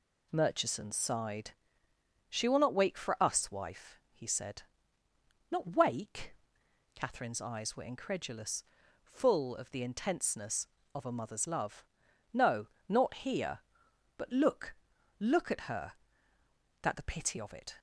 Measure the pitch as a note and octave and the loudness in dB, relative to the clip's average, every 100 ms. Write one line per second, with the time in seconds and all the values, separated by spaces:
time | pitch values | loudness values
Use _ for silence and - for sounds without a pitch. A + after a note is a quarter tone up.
0 | _ _ _ D#3+ D3+ - A3+ - G#2+ - | _ _ _ 2 2 2 -2 -2 -4 -4
1 | - A#2 A2 G#2 - _ _ _ _ _ | -2 -2 -2 -6 -10 _ _ _ _ _
2 | _ _ _ - A#3 C#4 D4 F3+ G3 - | _ _ _ 0 4 6 6 6 4 4
3 | - - E3 - - G2 F2 F#2+ - - | -2 4 4 4 -2 -6 -6 -8 -18 -20
4 | _ _ A2+ - G2+ - - _ _ _ | _ _ -4 -4 -4 -10 -16 _ _ _
5 | _ _ _ _ _ F4 F3+ G3+ E4 A#2 | _ _ _ _ _ -4 0 4 4 4
6 | G#3 - - - _ _ _ _ _ - | -6 -10 -12 -14 _ _ _ _ _ -6
7 | C3 - A#2+ A#2 A2+ A2+ A2 - - B2 | -6 -4 -8 -6 -6 -6 -6 -8 -10 -10
8 | - F#3 - A2 G#2+ - _ _ _ _ | -6 -6 -6 -8 -6 -8 _ _ _ _
9 | _ - C4 F3+ B2+ A2+ - C3 B2 B2 | _ 2 4 4 0 -6 -8 -6 -4 -4
10 | - F3 - A#2 G#2 - - _ _ C#3 | -4 -2 -2 -4 -6 -6 -6 _ _ -8
11 | B2+ A#2+ A2 A2+ - D#3+ G#2 - _ _ | -6 -6 -6 -4 -2 -2 -4 -6 _ _
12 | _ _ _ A#3 A#3 A2 - _ - A3 | _ _ _ 4 4 4 -4 _ 0 2
13 | C4 - C#4 G3 E2 C#2+ _ _ _ _ | 2 0 -2 0 0 -4 _ _ _ _
14 | _ - - B3+ D4+ - - - _ _ | _ -10 -2 4 4 4 -14 -14 _ _
15 | _ _ G#3+ E4 - G#3+ - A2 D2+ - | _ _ 2 2 2 -6 -4 -6 -6 -14
16 | _ _ _ _ _ _ _ _ - - | _ _ _ _ _ _ _ _ -2 -2
17 | - D#3+ - B2 G#2 - - - | -8 -4 -4 -6 -10 -10 -14 -14